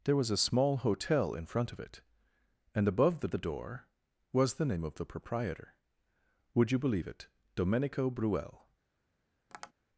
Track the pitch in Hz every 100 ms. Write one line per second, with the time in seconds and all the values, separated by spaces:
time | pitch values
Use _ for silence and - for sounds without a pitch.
0 | - 143 117 101 - 120 143 135 120 98
1 | - 151 87 62 82 117 120 - - -
2 | _ _ _ _ _ _ _ 107 101 95
3 | 156 160 92 101 90 69 60 123 _ _
4 | _ _ _ 127 131 - 151 87 80 -
5 | - 82 - 117 110 - - _ _ _
6 | _ _ _ _ _ 120 117 127 139 98
7 | - - - _ _ - 92 117 143 -
8 | 131 120 110 87 - - _ _ _ _
9 | _ _ _ _ _ - - _ _